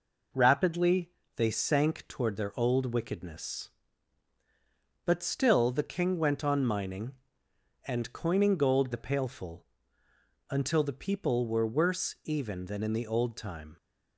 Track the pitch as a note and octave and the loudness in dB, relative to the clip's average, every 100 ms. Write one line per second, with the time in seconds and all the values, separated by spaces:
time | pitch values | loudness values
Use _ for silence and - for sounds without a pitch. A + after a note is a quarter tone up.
0 | _ _ _ C3 B2 C#3 F3 E3 F3 F#3 | _ _ _ 4 6 6 2 2 2 2
1 | E3+ _ _ - A2+ - - C#3+ D3+ D#3 | -2 _ _ 0 0 0 0 2 2 0
2 | - - A#2 G#2 G2+ - A#2+ B2+ B2+ A#2 | -12 -2 -2 0 -4 0 2 2 0 -2
3 | A2+ F#2 F2 D#2 - - - _ _ _ | -4 -8 -8 -10 -10 -12 -14 _ _ _
4 | _ _ _ _ _ _ _ _ _ _ | _ _ _ _ _ _ _ _ _ _
5 | - F3 - - C4 D3+ A#2+ B2+ - - | -2 0 -2 0 4 4 4 0 -4 -2
6 | F3+ F3+ D#3 C#3+ D3 C#3+ B2+ G#2 F#2+ F#2+ | 0 2 0 0 0 0 2 0 -2 -6
7 | A#2+ - _ _ _ _ _ _ - B2 | -8 -10 _ _ _ _ _ _ -6 -4
8 | A#2 - E3 F#3+ G3+ F3 C3+ C3 C3 A#2+ | -4 -4 -2 2 2 4 4 4 0 -4
9 | - C#3 C3 - F2 E2+ _ _ _ _ | -2 -2 -2 -6 -10 -10 _ _ _ _
10 | _ _ _ _ _ C#3 C3 D#3+ C#3+ C3 | _ _ _ _ _ -4 0 0 0 -4
11 | - G3 D3+ B2 A#2+ A2+ A2+ B2 F3 F3+ | -4 -2 0 0 2 0 0 2 0 0
12 | - - - D#3 A2+ F#2 F#2 G#2 G#2+ A2 | -6 -8 -4 -4 -2 -6 -4 -2 -2 -2
13 | A2 A2+ A#2+ A2 G#2 D#2+ D#2 D#2+ _ _ | 0 0 -2 -4 -8 -8 -12 -18 _ _
14 | _ | _